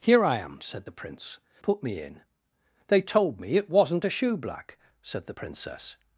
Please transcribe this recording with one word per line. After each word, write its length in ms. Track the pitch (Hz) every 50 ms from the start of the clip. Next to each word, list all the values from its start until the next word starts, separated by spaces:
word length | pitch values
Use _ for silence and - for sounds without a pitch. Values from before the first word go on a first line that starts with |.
| -
"Here 220 | 226 240 240 208
I 120 | 160 127
am," 240 | 107 85 71 69 69
said 260 | - - - 101 -
the 80 | - -
prince. 460 | - - 82 69 - - - - _ _ _ _ _
"Put 220 | - - 202 208 -
me 180 | 120 101 82
in." 200 | 73 71 71 - _ _ _ _ _ _ _ _ _ _ _ _ _
"They 140 | - 202 196
told 400 | 190 - - 214 202 160 110 95
me 160 | 95 98 143
it 120 | 202 202 -
wasn't 360 | 156 202 180 139 170 175
a 80 | 185 190
shoeblack," 680 | - - 254 247 226 175 - 98 67 - - - - _ _ _ _ _
said 240 | _ - - 98 -
the 80 | -
princess. 680 | - - - 76 71 - - 73 65 - - - - _ _ _ _